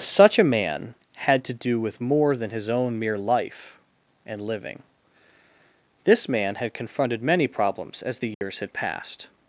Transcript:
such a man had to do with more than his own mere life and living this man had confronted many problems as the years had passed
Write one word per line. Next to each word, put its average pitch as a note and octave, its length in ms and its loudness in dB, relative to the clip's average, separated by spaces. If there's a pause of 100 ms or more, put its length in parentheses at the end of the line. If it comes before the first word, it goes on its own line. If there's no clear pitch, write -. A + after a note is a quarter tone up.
such - 380 6
a A3 40 6
man G#2+ 520 2 (180)
had C3+ 300 2
to C3 100 -6
do A#2+ 260 -2
with A2 220 -4
more C#3+ 340 2
than A2+ 140 -6
his A2 220 -4
own A#2+ 260 0
mere A2 220 -2
life G#2 560 -2 (500)
and G#2 220 -8
living - 360 -8 (1200)
this A3 200 4
man G#2 300 -2
had A#2 160 -6
confronted A#2+ 500 -4
many D#3 240 2
problems G2+ 560 -4
as - 180 -6
the A#2+ 80 -4
years G2+ 320 -8
had G2 120 -8
passed - 560 -10 (200)